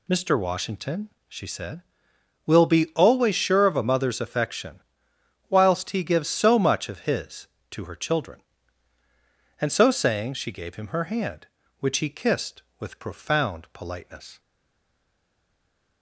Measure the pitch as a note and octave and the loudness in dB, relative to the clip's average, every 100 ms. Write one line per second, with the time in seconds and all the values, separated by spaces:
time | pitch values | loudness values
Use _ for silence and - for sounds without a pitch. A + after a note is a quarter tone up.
0 | - F#3 - C3+ F2+ F2+ - G#2 - F3+ | -2 -2 2 0 0 -4 -6 -8 -6 -6
1 | G#3+ _ _ - F#2+ - F2 E3 _ _ | -8 _ _ -14 -12 -10 -10 -10 _ _
2 | _ _ _ _ - E3 D#3+ E3 D#3 - | _ _ _ _ 4 6 6 4 2 4
3 | F#3+ B3+ A#3 - - F#3+ G3+ D3+ A2+ C3 | 6 6 2 0 0 4 4 2 0 0
4 | C3 - A2 B2 A#2 - E2 - _ _ | 0 -4 -4 -2 -4 -6 -14 -16 _ _
5 | _ _ _ _ _ F#3+ F#3+ F3+ - F#3+ | _ _ _ _ _ 4 6 4 -2 -4
6 | D#3+ E3+ C#3+ - G#3+ A#3 E3+ G#2+ - G2 | 0 0 0 2 4 6 4 2 -4 -6
7 | - A#2 D2+ - - _ _ - F2 E2+ | -2 -2 -4 -16 -20 _ _ -12 -10 -10
8 | - E3 - C2 _ _ _ _ _ _ | -2 -4 -4 -18 _ _ _ _ _ _
9 | _ _ _ _ _ _ D3+ - A#3+ - | _ _ _ _ _ _ -4 4 4 4
10 | B2+ G#2+ A#2 C#3 - F#2+ E2+ - - E3 | 0 0 -4 -8 -10 -10 -12 -10 -8 -6
11 | D#3+ A#3 D#3+ D2+ - _ _ _ C3+ - | -4 -4 -6 -8 -20 _ _ _ -4 -2
12 | D3+ - A#3+ C#3 - - _ _ G#2+ - | -6 -2 0 0 -4 -14 _ _ -12 -10
13 | G#2 - - D3+ A#2+ E2+ - - F2 F2 | -12 -12 -2 0 0 -6 -16 -14 -10 -10
14 | - D#2 - - _ _ _ _ _ _ | -12 -18 -18 -20 _ _ _ _ _ _
15 | _ _ _ _ _ _ _ _ _ _ | _ _ _ _ _ _ _ _ _ _